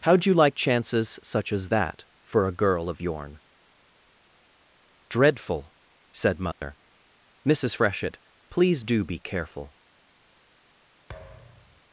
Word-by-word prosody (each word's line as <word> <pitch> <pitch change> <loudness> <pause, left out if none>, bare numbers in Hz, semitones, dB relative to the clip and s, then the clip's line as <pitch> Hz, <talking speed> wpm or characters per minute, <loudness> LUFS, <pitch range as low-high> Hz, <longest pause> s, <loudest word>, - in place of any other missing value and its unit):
How'd 175 +2 +5
you 195 - +5
like 155 -5 +5
chances 120 -3 +2
such 105 -1 -2
as 95 -2 -2
that 105 -5 -2 0.2
for 95 - +1
a 95 - -5
girl 90 -3 0
of 85 -1 -8
yourn?" 75 -3 -8 1.7
"Dreadful!" 135 +1 +1 0.4
said - - +2
mother. - - -8 0.7
"Missus 140 -3 +4
Freshett, - - -1 0.3
please 175 -8 +2
do 110 -2 0
be 90 -3 -7
careful!" 70 -2 -9
110 Hz, 105 wpm, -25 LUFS, 90-145 Hz, 1.7 s, How'd